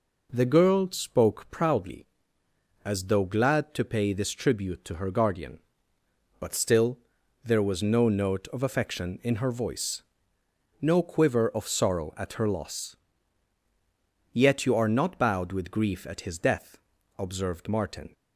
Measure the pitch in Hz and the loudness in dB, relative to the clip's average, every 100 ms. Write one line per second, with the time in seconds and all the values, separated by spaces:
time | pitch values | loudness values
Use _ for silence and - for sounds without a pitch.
0 | _ _ _ 120 123 151 185 196 185 - | _ _ _ 0 4 6 6 4 0 -6
1 | - - 110 - - - 165 127 90 - | 0 4 4 2 -16 -2 0 0 -4 -14
2 | - _ _ _ _ _ _ _ 98 101 | -18 _ _ _ _ _ _ _ -6 -6
3 | 95 104 92 107 127 151 147 - 117 110 | 2 2 2 2 2 2 -2 -6 -2 0
4 | 101 98 101 - 147 107 95 85 - 85 | 0 -2 -4 0 0 0 -2 -8 -10 -8
5 | 95 98 110 87 67 - _ _ _ _ | -4 0 0 0 -10 -14 _ _ _ _
6 | _ _ _ _ 87 - - 113 117 127 | _ _ _ _ -10 -6 2 4 4 -2
7 | _ _ _ _ 113 110 101 92 104 117 | _ _ _ _ 0 0 2 0 2 4
8 | 117 101 98 95 - 131 135 - 120 - | 4 2 0 -2 -6 -6 -2 -2 -4 -6
9 | 90 98 120 110 127 120 101 64 - - | -6 -6 -4 -2 -2 -4 -6 -6 -8 -8
10 | _ _ _ _ _ _ _ _ 147 175 | _ _ _ _ _ _ _ _ 2 2
11 | 170 - 156 120 113 113 - - 107 90 | 0 2 2 4 0 -2 -6 0 2 0
12 | 78 - 98 - 110 90 73 - - - | -4 -8 -10 -2 -2 -2 -6 -12 -12 -18
13 | _ _ _ _ _ _ _ _ _ _ | _ _ _ _ _ _ _ _ _ _
14 | _ _ _ 117 135 135 131 113 110 117 | _ _ _ 4 4 4 0 2 2 2
15 | 180 - 120 95 90 95 90 110 110 92 | 0 0 0 0 -2 -6 -4 -2 -2 -2
16 | - 98 - 85 135 104 - - _ _ | -8 -10 -10 -2 -2 -2 -8 -20 _ _
17 | _ - 95 92 95 87 - 107 - - | _ -10 -8 -4 -4 -4 -4 -2 -4 -8
18 | 76 _ _ | -16 _ _